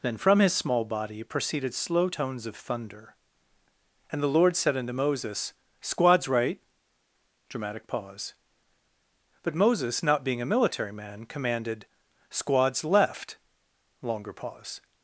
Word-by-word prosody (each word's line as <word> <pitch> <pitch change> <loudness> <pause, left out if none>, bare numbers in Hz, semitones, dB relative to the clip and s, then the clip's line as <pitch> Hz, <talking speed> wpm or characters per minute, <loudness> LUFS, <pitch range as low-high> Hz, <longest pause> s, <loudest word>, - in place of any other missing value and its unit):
Then 120 -3 -3
from 195 - +6
his 195 -3 +6
small 125 -9 +2
body 110 0 -6
proceeded 130 +2 -2
slow 175 +5 +2
tones 130 -9 -5
of 115 - -8
thunder, 110 -3 -9 1.0
'And 145 - -3
the 145 0 +1
Lord 175 +2 +6
said 145 - +3
unto 125 -2 -4
Moses, 130 -5 -1 0.3
"Squads 175 -2 +5
right!" 125 -2 +1 0.9
(Dramatic 105 0 -7
pause.) 100 -2 -6 1.1
'But 170 - -3
Moses 195 - +2
not 150 -4 +3
being 130 -3 -1
a 120 - -3
military 215 - +1
man 105 +1 -12
commanded, 115 -6 -4 0.4
"Squads 130 0 +2
left!" 195 +5 +2 0.6
(Longer 110 -3 -5
pause.) - - -10
125 Hz, 130 wpm, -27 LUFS, 110-160 Hz, 1.1 s, from